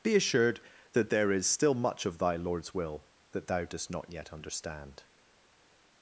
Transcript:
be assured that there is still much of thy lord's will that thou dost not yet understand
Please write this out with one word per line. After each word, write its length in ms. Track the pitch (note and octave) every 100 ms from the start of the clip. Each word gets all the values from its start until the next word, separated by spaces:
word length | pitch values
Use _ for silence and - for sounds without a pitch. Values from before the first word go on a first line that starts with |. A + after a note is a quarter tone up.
be 120 | A3+
assured 440 | G#3 - B2+ A#2 A2 - - -
that 160 | B2 G#2
there 220 | A2 G#2
is 160 | F#2+ F#2
still 260 | - D3+
much 320 | B2 B2 -
of 120 | G2+ E2
thy 180 | F2+
lord's 380 | E2+ F2 F2 D#2+
will 320 | F#2 E2 D2+ - _ _
that 160 | G2 -
thou 180 | F2+
dost 240 | E2+ E2 -
not 220 | E2+ -
yet 220 | E2+ D#2
understand 720 | D#2 D2+ - E2+ D2+ C#2+ C#2+ - _ _ _ _ _ _ _ _ _